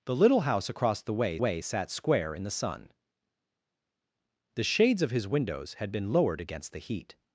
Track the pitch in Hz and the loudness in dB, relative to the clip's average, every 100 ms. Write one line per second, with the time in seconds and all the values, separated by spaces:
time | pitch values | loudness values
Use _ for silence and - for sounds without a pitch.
0 | - 127 220 262 143 104 - 113 120 104 | -4 4 6 6 2 0 -2 0 0 0
1 | - 107 110 82 117 85 - 107 90 - | -2 0 0 2 0 0 -4 -4 -4 -4
2 | - 131 80 78 98 - 107 71 50 _ | 0 0 0 -6 -6 -4 -4 -6 -14 _
3 | _ _ _ _ _ _ _ _ _ _ | _ _ _ _ _ _ _ _ _ _
4 | _ _ _ _ _ - 107 - 247 208 | _ _ _ _ _ -4 -2 4 4 4
5 | 143 120 98 143 104 69 73 - 104 104 | 0 0 0 0 0 -4 -8 -8 -6 -4
6 | 101 165 127 78 85 80 - 80 - 101 | 2 2 2 0 -6 -10 -10 -14 -6 -8
7 | - - _ | -8 -20 _